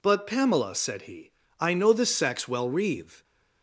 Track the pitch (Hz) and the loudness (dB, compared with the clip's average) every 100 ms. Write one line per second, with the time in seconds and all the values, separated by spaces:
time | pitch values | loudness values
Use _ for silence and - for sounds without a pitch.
0 | 202 202 202 233 269 165 101 92 - 101 | 4 2 0 0 2 2 0 -4 -4 -6
1 | - 87 - _ _ _ 165 180 214 220 | -12 -18 -20 _ _ _ -2 2 4 4
2 | 240 - 143 120 - 123 123 156 208 110 | 2 0 -2 -2 -4 -4 -2 -2 -2 -4
3 | 80 - _ _ _ _ | -10 -20 _ _ _ _